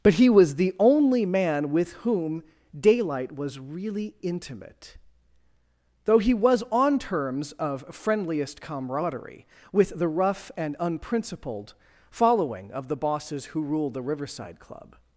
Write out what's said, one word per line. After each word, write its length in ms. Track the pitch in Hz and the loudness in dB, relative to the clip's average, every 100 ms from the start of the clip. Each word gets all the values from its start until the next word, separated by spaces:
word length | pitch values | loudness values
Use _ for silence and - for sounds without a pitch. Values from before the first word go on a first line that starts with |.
But 120 | 226 | 4
he 140 | 165 254 | 6 8
was 260 | 202 170 | 8 6
the 180 | 139 185 - | 4 0 4
only 460 | 220 302 277 254 | 4 6 4 2
man 460 | 190 190 180 147 147 | 0 0 0 0 0
with 220 | 156 170 | 0 -2
whom 500 | - 233 208 160 160 - _ _ 151 | -4 -2 -2 -2 -6 -10 _ _ 2
Daylight 580 | 208 240 190 135 131 | 4 4 0 -4 -6
was 240 | 139 143 131 | -8 -8 -8
really 560 | 135 160 214 208 214 _ | -14 -10 -8 -8 -8 _
intimate, 760 | 180 175 - 117 - - - - - _ _ _ _ _ _ _ _ _ | -6 -6 -8 -14 -16 -20 -20 -20 -20 _ _ _ _ _ _ _ _ _
though 120 | - 220 | 2 4
he 160 | 208 | 4
was 300 | 233 240 247 233 | 2 4 2 0
on 260 | 233 277 277 | 0 2 0
terms 540 | - 175 135 131 147 | -2 -4 -4 -6 -8
of 400 | - 156 135 - | -6 -6 -6 -10
friendliest 680 | - - 214 175 156 139 - | -6 -2 -2 -2 -4 -4 -8
camaraderie 880 | - 143 127 139 170 127 - - _ - - | -12 -8 -6 -4 -4 -6 -12 -20 _ -20 0
with 200 | 196 190 170 | 2 2 2
the 100 | 170 | 0
rough 440 | 160 190 190 - - | 2 0 -2 -10 -6
and 180 | 156 147 | -6 -2
unprincipled 920 | 170 160 - 233 - 175 135 104 107 _ _ _ _ | -2 -4 -2 -4 -4 -10 -8 -10 -12 _ _ _ _
following 600 | - 233 233 147 95 101 | 2 4 4 0 -4 -8
of 180 | 113 131 | -10 -6
the 60 | 143 | -2
bosses 500 | 151 151 - 143 - | -2 -2 -4 -10 -6
who 160 | 156 | -6
ruled 320 | 147 156 147 | -2 -2 -2
the 80 | 131 | -4
Riverside 580 | 127 151 143 - 107 - | -6 -6 -6 -10 -14 -16
Club. 380 | - - - - _ | -18 -18 -18 -20 _